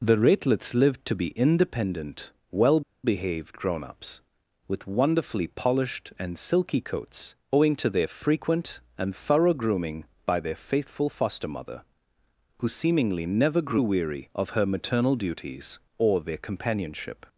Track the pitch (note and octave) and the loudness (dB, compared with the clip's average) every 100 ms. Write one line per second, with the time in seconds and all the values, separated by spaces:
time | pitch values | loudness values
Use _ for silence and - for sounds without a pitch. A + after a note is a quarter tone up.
0 | G#2 A2 B2 F#3+ C#3+ A2 - A#2+ C#3 C3 | 6 6 6 4 2 0 2 2 2 2
1 | - F#2+ F2 - C3+ E3+ F3+ A#2+ G2+ E2+ | -6 -2 -2 2 2 4 2 0 -2 -4
2 | D2+ C#2+ - _ _ F2+ B2 D#3 C#3+ _ | -6 -10 -14 _ _ 2 4 4 0 _
3 | B2+ F#2+ F#2+ D#2+ D2+ - F#2+ E2 C2 - | -2 0 -2 -4 -8 -6 -4 -2 -6 -12
4 | - - _ _ _ _ - G2 - G2+ | -12 -12 _ _ _ _ -6 -6 -2 0
5 | C#3+ E3 - G#2+ E2+ - B2+ C3 B2+ - | 2 2 -2 -4 -4 -2 0 0 -2 -6
6 | - - F#2 E2+ - F3+ F3+ B2+ - E2 | -12 -8 -6 -4 0 0 0 -4 -2 -6
7 | - - - - _ C#3+ D3+ C#3+ B2 F#2+ | -6 -10 -10 -12 _ 4 4 2 0 0
8 | E2 - - D#3 - E3 E3 - _ - | -2 -2 -2 0 0 -2 -2 -12 _ -4
9 | G2 - - D3 F3 D3+ A2+ G2 E2 D#2 | -4 -4 0 4 4 2 0 0 -2 -6
10 | - _ - F2 D#2+ D#2+ - C#3 C#3+ - | -12 _ -2 -2 -2 -6 -2 -2 -2 -4
11 | D3 - A2 - D#2+ C2+ B1+ B1 - _ | -4 0 -2 -2 -6 -8 -10 -14 -16 _
12 | _ _ _ _ _ _ A#2 - E3 E3+ | _ _ _ _ _ _ -4 0 2 2
13 | A2+ F2 E2+ G#2 D3 D#3+ C#3+ A#2+ A2+ F#2+ | 2 0 0 2 2 2 0 0 2 0
14 | D#2+ C#2+ - - F#2+ - G2 F#2+ - A#2+ | 0 -4 -8 -6 -2 0 0 0 0 0
15 | B2+ C3 F#2+ D#2+ D2 C2 - - _ _ | 2 0 -2 -4 -8 -10 -10 -12 _ _
16 | A2 F#2 D#2+ D#2+ - G2 A#2+ G#2 E2 D#2+ | 2 2 -2 -8 -6 -4 -2 -2 -4 -8
17 | - - - | -10 -12 -16